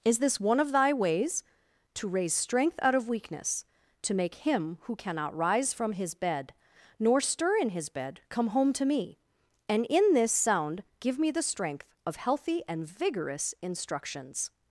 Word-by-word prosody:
Is 230 0 +5
this 275 -2 +2
one 220 +6 +3
of 300 -1 +2
thy 275 +1 +6
ways, 200 - +1 0.5
to 215 - -5
raise 185 -4 0
strength 260 - +2
out 260 0 +5
of 255 -3 +1
weakness, 230 -3 -3 0.4
to 210 - 0
make 180 -2 0
him 175 - -1
who 235 - -6
cannot 160 -7 -5
rise 215 +11 +2
from 225 -2 -2
his 185 -5 -5
bed, 170 -7 -3 0.5
nor 235 +5 +5
stir 325 - +2
in 405 - +2
his 170 -6 -5
bed, 135 -2 -8
come 240 -1 0
home 270 +4 +3
to 275 +1 -1
me, 285 +1 -1 0.5
and 215 +2 +2
in 370 +2 +7
this 230 -2 +4
sound 185 -7 +3 0.2
give 260 +3 -1
me 315 0 +3
the 330 +2 -1
strength 150 - -3
of 170 - -5
healthy 295 - -1
and 165 -1 -5
vigorous 175 - -2
instructions? 145 -6 -5
225 Hz, 175 wpm, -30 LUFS, 170-270 Hz, 0.5 s, in